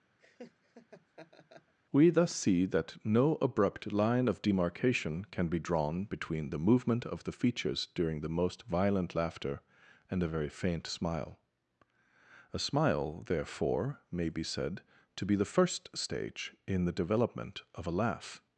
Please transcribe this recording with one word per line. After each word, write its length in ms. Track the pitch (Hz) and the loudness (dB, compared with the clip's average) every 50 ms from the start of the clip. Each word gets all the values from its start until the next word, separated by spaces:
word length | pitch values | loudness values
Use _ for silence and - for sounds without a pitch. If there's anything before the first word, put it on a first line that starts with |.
| _ _ _ _ _ _ _ _ 247 - _ _ _ _ _ 233 226 _ - 190 _ _ _ - 165 _ - - - _ - - _ _ _ _ _ _ | _ _ _ _ _ _ _ _ -20 -20 _ _ _ _ _ -20 _ _ -20 -20 _ _ _ -20 -20 _ -20 -20 -20 _ -20 -20 _ _ _ _ _ _
We 200 | - 139 156 175 | 6 8 8 8
thus 240 | 165 165 175 170 - | 8 6 2 2 0
see 320 | - - 117 92 87 92 | 0 2 4 4 4 4
that 360 | 95 - 82 80 - - - _ | 2 2 0 0 -2 -12 -8 _
no 340 | 110 107 117 131 156 156 - | 2 4 4 4 4 2 2
abrupt 500 | - 127 - - 101 90 - - - 107 | 0 0 4 4 2 2 2 -4 -8 -2
line 360 | 104 101 104 113 120 127 127 | 0 2 2 4 2 2 2
of 160 | 117 92 - - | 2 0 2 2
demarcation 800 | 107 98 92 87 87 - - - 127 123 - - 82 78 85 104 _ | 2 4 4 2 0 0 0 0 0 0 0 -2 -4 -6 -6 -8 _
can 160 | - - 90 | -2 -2 0
be 120 | 80 85 85 | 0 0 -2
drawn 460 | 76 87 87 80 76 73 80 90 101 | 0 0 0 0 0 0 -2 -4 -4
between 460 | - - 78 - - 82 78 76 67 | -6 -8 -8 -6 -6 -4 -4 -4 -4
the 80 | - 73 | -4 0
movement 440 | 80 98 123 127 - 123 117 120 - | 4 4 4 4 4 0 -2 -2 -2
of 200 | - 87 85 - | -6 -10 -8 -8
the 80 | 92 | -10
features 560 | 82 - - 123 120 - - - - - - | -4 0 0 0 0 0 -4 -4 -4 -4 -6
during 340 | - _ - 85 80 80 76 | -6 _ 0 0 0 0 -2
the 80 | 78 80 | -4 -2
most 340 | 80 85 90 87 - - - | 0 0 0 0 -2 -8 -8
violent 520 | - 82 87 98 101 101 95 90 82 - | -2 0 2 2 2 2 0 -2 -2 -2
laughter 460 | 85 85 82 - - - 71 69 - _ _ _ _ - - - _ _ _ | -2 -2 -2 -4 -6 -6 -6 -6 -6 _ _ _ _ -20 -20 -20 _ _ _
and 100 | 98 92 | -2 -2
a 60 | 87 | -2
very 220 | 80 80 80 76 69 | 0 0 -2 -4 -4
faint 360 | - - - 92 85 80 - | -6 -4 -2 -2 -2 -2 -6
smile. 540 | - - - 92 82 82 78 57 - - _ _ _ _ _ _ _ _ _ _ _ _ _ _ _ _ _ _ - - - - _ - | -8 -8 -4 -4 -4 -2 -4 -6 -8 -14 _ _ _ _ _ _ _ _ _ _ _ _ _ _ _ _ _ _ -20 -20 -20 -18 _ -8
A 60 | 87 | -6
smile, 640 | - - - 143 160 135 80 73 69 76 78 87 - | -6 -2 0 2 2 2 2 2 0 -4 -6 -10 -4
therefore, 760 | - 92 76 71 - - - - 69 62 65 104 135 147 - _ _ | -2 -2 -2 -2 -4 -4 -2 0 0 2 0 0 -2 -6 -8 _ _
may 180 | - 87 85 80 | -4 -4 -4 -2
be 140 | 78 80 76 | -2 -4 -6
said 400 | - - - 67 73 92 - _ _ _ _ _ _ _ | -6 -4 -4 -4 -4 -6 -8 _ _ _ _ _ _ _
to 100 | - - | -6 0
be 100 | 95 101 | 0 2
the 100 | 98 101 | 2 2
first 440 | - - 180 185 175 - - _ - - | 0 2 2 2 2 0 -10 _ -12 -10
stage 580 | - - - - - - - - - - - - _ _ | -8 -8 -6 -6 -6 -6 -8 -8 -10 -12 -12 -14 _ _
in 180 | - 98 92 90 | -2 0 0 0
the 80 | 87 82 | 0 0
development 720 | - 87 82 107 117 120 - - - 58 - - - - _ - | -2 -2 0 2 2 2 0 -2 -10 -12 -12 -12 -16 -18 _ -14
of 140 | - 87 | -10 -8
a 40 | 85 | -4
laugh. 520 | 85 90 117 113 - - - - - - _ _ _ | -2 -2 -2 -2 -4 -6 -10 -16 -18 -18 _ _ _